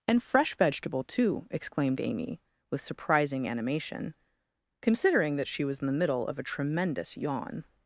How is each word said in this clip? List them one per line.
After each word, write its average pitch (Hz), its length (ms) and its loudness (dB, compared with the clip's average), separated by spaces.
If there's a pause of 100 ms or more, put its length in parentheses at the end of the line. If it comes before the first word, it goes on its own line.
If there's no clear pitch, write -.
"And 240 140 4
fresh - 340 4
vegetable 143 480 2
too," - 460 0
exclaimed - 500 0
Amy - 400 -4 (300)
with 151 120 -4
surprising 143 680 0
animation, 123 640 -4 (680)
considering 226 560 4
that 139 100 0
she - 180 -2
was 139 160 -2
in 139 60 -2
the 135 60 0
middle 139 340 0
of 143 120 -6
a - 40 -8
tremendous 147 760 -2
yawn. 147 480 -4 (200)